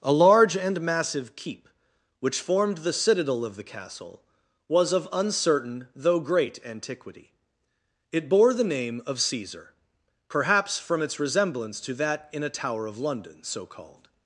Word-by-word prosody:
A 135 - +1
large 195 +6 +8
and 190 -2 -2
massive 165 -6 -2
Keep, - - -12 0.5
which 130 - -1
formed 200 +1 0
the 170 +1 -2
citadel 140 - +1
of 105 -4 -10
the 105 - -12
Castle, - - -15 0.4
was 175 +3 +3
of 185 - 0
uncertain 145 -11 0
though 170 +5 +2
great 170 +3 -1
antiquity. 110 -2 -13 0.8
It 165 -1 -2
bore 220 +6 +6
the 250 0 +1
name 125 - -4
of 135 -3 -3
Caesar, 115 -7 -3 0.5
perhaps 200 +1 +2
from 170 -1 -2
its 150 - -4
resemblance 140 - -1
to 130 - -7
that 150 +1 -3
in 150 - -7
a 150 - -3
Tower 110 -5 -5
of 110 0 -12
London 130 - -7
so - - -7
called. - - -21
155 Hz, 155 wpm, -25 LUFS, 125-185 Hz, 0.8 s, large